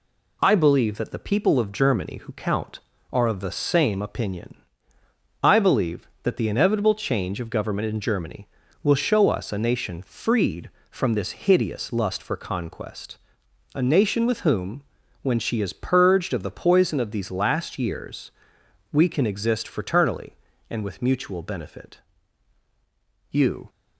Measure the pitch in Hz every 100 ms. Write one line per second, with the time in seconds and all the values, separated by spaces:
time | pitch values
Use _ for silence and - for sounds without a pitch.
0 | _ _ _ _ 165 202 151 143 113 107
1 | 110 - - 202 208 139 101 101 135 117
2 | - - - - - 113 - - _ _
3 | _ 127 117 98 95 - - 170 135 98
4 | 104 - 104 90 - - _ _ _ _
5 | _ _ _ _ 147 208 196 123 87 85
6 | _ _ - - 110 107 180 208 208 214
7 | - 110 90 104 113 113 107 101 110 107
8 | 117 98 82 - - _ _ _ 147 143
9 | - 214 190 85 - 104 117 123 - 85
10 | - - - 240 139 82 - _ _ -
11 | 127 107 - - - 180 98 - - 117
12 | 104 - - 101 - 92 85 - - -
13 | - - _ _ _ _ _ - 123 165
14 | 208 233 233 240 170 104 90 135 _ _
15 | _ _ 135 117 - 117 98 - - 180
16 | 180 190 175 120 98 - 175 180 185 143
17 | 110 107 92 92 107 151 - - 117 73
18 | 50 - - _ _ _ _ _ _ 143
19 | 170 151 117 98 110 110 - - - 175
20 | 147 90 - _ _ _ _ 113 101 -
21 | 127 131 - 90 82 95 76 - - -
22 | _ _ _ _ _ _ _ _ _ _
23 | _ _ _ 147 127 71 - _ _